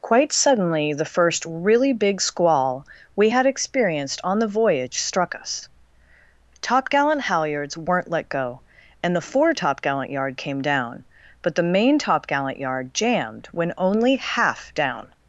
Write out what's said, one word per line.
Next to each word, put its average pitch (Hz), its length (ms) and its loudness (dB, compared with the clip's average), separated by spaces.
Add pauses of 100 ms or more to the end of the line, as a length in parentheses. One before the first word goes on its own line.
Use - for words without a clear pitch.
Quite 269 320 4
suddenly 165 600 2
the 147 120 -2
first 170 400 0
really 208 480 2
big 202 280 0
squall 139 640 2 (300)
we 214 140 4
had 247 180 2
experienced 190 800 0
on 196 160 0
the 226 80 0
voyage 196 500 0
struck - 380 -2
us. - 320 -10 (960)
Topgallant 277 600 2
halyards 151 540 -2
weren't 170 340 -2
let 160 200 -4
go, 131 320 -6 (400)
and 175 120 0
the 170 80 0
fore 311 320 2
topgallant 139 560 -2
yard 135 280 -6
came 139 240 -6
down, 135 420 -2 (380)
but 165 140 -2
the 175 60 0
main 202 360 4
topgallant 147 600 -2
yard 131 360 -6
jammed 147 580 -2
when 170 260 -2
only 220 380 2
half - 580 -2
down. 127 400 -4 (160)